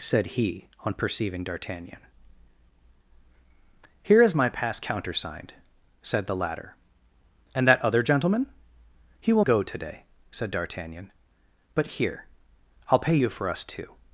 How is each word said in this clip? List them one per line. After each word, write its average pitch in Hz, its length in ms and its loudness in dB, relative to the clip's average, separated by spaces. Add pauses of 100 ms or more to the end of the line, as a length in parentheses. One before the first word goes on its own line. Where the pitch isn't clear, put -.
said 107 260 2
he, 95 400 -2 (160)
on 107 100 -4
perceiving 98 500 -4
D'Artagnan. 87 560 -10 (2000)
"Here 220 200 8
is 220 140 6
my 131 140 2
pass - 300 -4
countersigned," 85 760 -8 (480)
said 104 260 -2
the 98 80 -2
latter. 85 400 -6 (800)
"And 127 140 2
that 127 140 6
other 117 200 4
gentleman? 170 460 2 (720)
"He - 120 0
will 214 140 4
go 110 180 4
today," - 420 -10 (260)
said 110 200 -4
D'Artagnan; 87 600 -8 (640)
"but 151 120 0
here, - 400 -4 (600)
I'll 127 120 4
pay 165 160 0
you 127 140 2
for 98 200 -4
us - 160 -4
two." - 300 -12 (180)